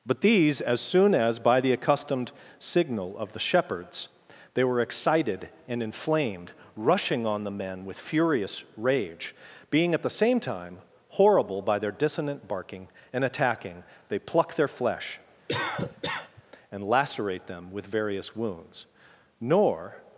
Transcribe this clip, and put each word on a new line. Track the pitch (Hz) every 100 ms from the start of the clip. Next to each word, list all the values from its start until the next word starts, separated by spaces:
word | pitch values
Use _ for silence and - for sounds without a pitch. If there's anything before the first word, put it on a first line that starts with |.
But | 117 120
these, | 208 226 151 139
as | 123 123
soon | - 180 202
as, | 160 117 113
by | 117 127
the | 131
accustomed | 123 - 143 - 131 120 - - -
signal | - 175 156 113 92 104
of | 104
the | 98
shepherds, | - 180 170 90 87 - - _ _ - -
they | -
were | 127 123
excited | 117 - 165 160 123 92 - - -
and | 120
inflamed, | 113 - - 156 131 92 87 - -
rushing | - 117 190 - 139
on | 113 104
the | 104
men | 101 95 92
with | 95 90
furious | - 156 165 135 95 - -
rage, | - 120 135 92 85 - - - - -
being | 147 175
at | 156
the | 127
same | - 220 247
time, | - 95 87 90 - _ _
horrible | - 202 185 101 98
by | 98 104
their | 104
dissonant | 98 147 - 147 143 -
barking; | 95 87 95 95 - -
and, | 123
attacking, | 131 143 131 110 95 87 - - _
they | 101
pluck | - 165 -
their | - 143
flesh, | - 120 87 - - - _ - - - - - - - - - - _ - _
and | 101 98
lacerate | 123 143 - 104 92 -
them | 90 90
with | 101 101
various | 110 107 98 87 104
wounds. | 113 85 - - - _ - _ _ _
Nor | 117 180 156 82 92 - -